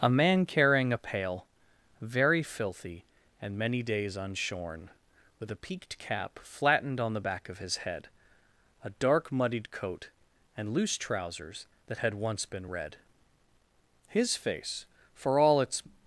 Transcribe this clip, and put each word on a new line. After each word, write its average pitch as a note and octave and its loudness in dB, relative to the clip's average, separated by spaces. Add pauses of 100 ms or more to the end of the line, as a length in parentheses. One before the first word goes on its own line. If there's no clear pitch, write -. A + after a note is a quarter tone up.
A B2+ 6
man F3 6
carrying C#3 4
a A#2 2
pail, F#2 -4 (560)
very C3 4
filthy F#2 -6 (360)
and G#2 -6
many A#2 0
days G#2 -2
unshorn; F#2 -6 (500)
with G#2+ -8
a G#2+ -4
peaked - -10
cap G2 -6
flattened C#3 2
on A2+ 0
the G#2+ -2
back G2 -6
of F2 -10
his F#2+ -4
head, E2+ -6 (760)
a G#2+ -8
dark C#3 2
muddied A#2+ 0
coat F2+ -6 (480)
and G#2+ -6
loose F#3+ -2
trousers F2 -8 (200)
that A#2 -6
had A2+ 0
once G#2 -2
been F#2 -8
red. E2 -8 (1080)
His A#3+ 0
face, - -6 (300)
for C#3 2
all D3+ 8
its - -2 (240)